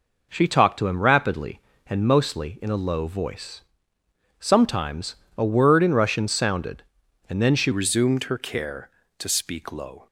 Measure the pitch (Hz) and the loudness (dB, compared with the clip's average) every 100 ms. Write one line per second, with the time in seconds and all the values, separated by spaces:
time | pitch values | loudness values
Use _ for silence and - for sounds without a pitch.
0 | _ _ _ - 175 143 104 - 98 90 | _ _ _ -2 2 4 4 2 -2 2
1 | 113 147 113 78 64 - _ _ _ 101 | 4 4 2 -6 -8 -12 _ _ _ -2
2 | 110 143 139 - 76 101 107 104 92 82 | 4 2 2 -8 -10 -8 -6 -4 -2 -4
3 | 80 95 71 - - - _ _ _ _ | -4 -6 -6 -8 -18 -20 _ _ _ _
4 | _ _ _ _ - 208 233 95 76 76 | _ _ _ _ 2 4 4 0 -4 -6
5 | - - _ - 110 113 139 160 180 127 | -10 -14 _ -4 0 4 6 6 4 2
6 | 104 - 107 - 110 92 78 - _ _ | 2 0 -2 0 0 -2 -6 -12 _ _
7 | _ _ _ 98 120 143 - 98 92 117 | _ _ _ 0 2 2 0 0 0 2
8 | 123 131 - 123 - - 76 69 - _ | 2 0 -4 -8 -6 -6 -6 -10 -14 _
9 | _ _ - - - 82 - 76 65 65 | _ _ -4 -4 -4 -10 -10 -12 -12 -16
10 | _ | _